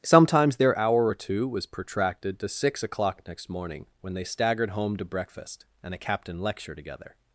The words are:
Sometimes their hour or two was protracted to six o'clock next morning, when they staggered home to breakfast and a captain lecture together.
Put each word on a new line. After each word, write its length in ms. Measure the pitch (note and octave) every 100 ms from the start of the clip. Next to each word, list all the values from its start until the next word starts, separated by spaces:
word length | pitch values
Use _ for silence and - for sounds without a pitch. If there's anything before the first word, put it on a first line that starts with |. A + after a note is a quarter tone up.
Sometimes 520 | - E3 D#3+ D#3 D3
their 240 | C3+ C3 -
hour 300 | A2 A#2 A2+
or 100 | G2
two 320 | - G2 B2+
was 180 | G#2 -
protracted 720 | - F#2 - F#2 F2+ G2 F#2+
to 80 | G2
six 360 | - C#3 -
o'clock 380 | A2 - G2+ - -
next 220 | E2+ -
morning, 380 | F2 F2 D2+ - _
when 120 | F#2
they 100 | F#2
staggered 460 | F2+ - A2+ A2+ A2
home 260 | G2+ G#2 G#2
to 80 |
breakfast 640 | F2+ F#2 F2 - - - - _
and 100 | F2
a 60 | F2+
captain 460 | - G2+ - F2
lecture 340 | G#2 - - D2+
together. 400 | D2+ C2+ - _ _